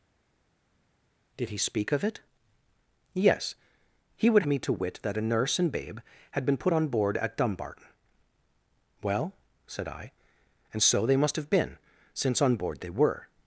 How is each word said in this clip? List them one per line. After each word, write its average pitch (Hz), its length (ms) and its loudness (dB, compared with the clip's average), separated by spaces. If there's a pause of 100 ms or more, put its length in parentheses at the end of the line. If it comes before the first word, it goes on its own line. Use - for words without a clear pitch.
(1400)
"Did - 140 -4
he 101 80 -8
speak - 340 -2
of 143 120 0
it?" 220 180 -4 (920)
"Yes. - 420 2 (600)
He 226 140 4
would 214 160 6
me 143 140 2
to - 120 -2
wit 90 300 -2
that 104 160 -2
a 107 40 0
nurse 117 360 0
and 170 140 2
babe 76 300 -6 (300)
had 131 140 -2
been 139 100 4
put 170 180 0
on 160 160 2
board 104 280 2
at 110 220 -4
Dumbarton. 92 480 -4 (1160)
Well, 113 320 -2 (320)
said - 220 -8
I, 76 240 -12 (600)
and 110 80 -2
so 110 240 2
they 135 100 4
must 147 200 0
have 147 120 -6
been, 135 300 0 (340)
since - 300 0
on 127 140 4
board 87 260 -6
they 87 80 -10
were. 110 380 0 (180)